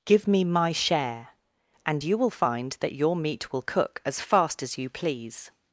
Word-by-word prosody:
"Give 210 0 +5
me 195 -2 +5
my 170 -1 +2
share, 140 -8 0 0.5
and 150 -2 -1
you 185 +8 +1
will 250 -1 +2
find 125 -3 -1
that - - -3
your 155 +5 +1
meat 155 -2 -4
will 130 -2 -4
cook - - -1
as - - -2
fast - - +3
as 125 - -5
you 130 0 -5
please." 120 -7 -6
155 Hz, 190 wpm, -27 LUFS, 130-175 Hz, 0.5 s, Give